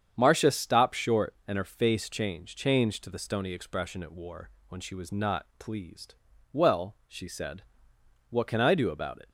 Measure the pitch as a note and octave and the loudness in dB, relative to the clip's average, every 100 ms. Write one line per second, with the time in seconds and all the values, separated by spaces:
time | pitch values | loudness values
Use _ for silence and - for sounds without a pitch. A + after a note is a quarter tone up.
0 | _ - B2+ E3 D3+ - - A#2 B2+ - | _ 4 4 6 4 2 2 4 4 2
1 | - A2+ G2 _ - G2 F#2+ - A#2 A2 | 2 2 2 _ -6 -4 -4 0 2 2
2 | - - G#2 E2+ F2+ - C#3 C3+ A2+ - | -2 -4 -4 -4 -12 -4 2 4 4 0
3 | - F2 - G#2 F#2+ F2+ - F#2+ F2+ F#2+ | -10 -12 -6 -4 -4 -8 -4 -4 -4 -8
4 | D#2+ F2 F2 E2+ F2+ - _ F#2 - F#2+ | -10 -10 -12 -12 -16 -20 _ -12 -10 -10
5 | F2 G2+ G#2 F2+ - _ - G#2+ E2+ - | -6 -2 0 -2 -6 _ -10 -8 -10 -16
6 | - _ _ - _ C3+ E3 F2+ F#2+ - | -20 _ _ -20 _ 2 4 4 -4 -10
7 | _ - F2+ - D2+ F#2 - _ - _ | _ -14 -12 -8 -8 -10 -18 _ -20 _
8 | _ _ _ A#2 A2+ A2 B2+ F#3 G#2 D2+ | _ _ _ -4 -2 2 4 4 0 -2
9 | D2 - - | -8 -8 -16